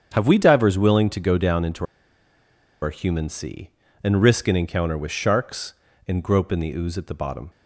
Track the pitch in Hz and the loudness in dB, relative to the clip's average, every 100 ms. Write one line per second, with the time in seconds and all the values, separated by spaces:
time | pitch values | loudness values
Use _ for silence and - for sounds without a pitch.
0 | _ - 107 202 185 143 110 95 104 107 | _ -2 2 4 6 6 4 4 4 4
1 | 107 101 92 90 90 85 85 82 87 _ | 2 0 0 0 0 0 -2 -6 -10 _
2 | _ _ _ _ _ _ _ _ 76 - | _ _ _ _ _ _ _ _ -8 -4
3 | 92 82 78 - 65 - - _ _ _ | -2 -2 -4 -8 -12 -12 -18 _ _ _
4 | 101 101 117 117 - 92 87 92 85 78 | 0 4 4 4 0 0 0 -2 -2 -4
5 | 76 - 110 107 - - - _ _ _ | -6 -4 0 0 -2 -14 -16 _ _ _
6 | - 90 85 98 90 87 80 78 87 87 | -6 -6 2 0 2 -4 -4 -4 -6 -6
7 | 80 76 71 65 85 _ | -10 -8 -8 -8 -14 _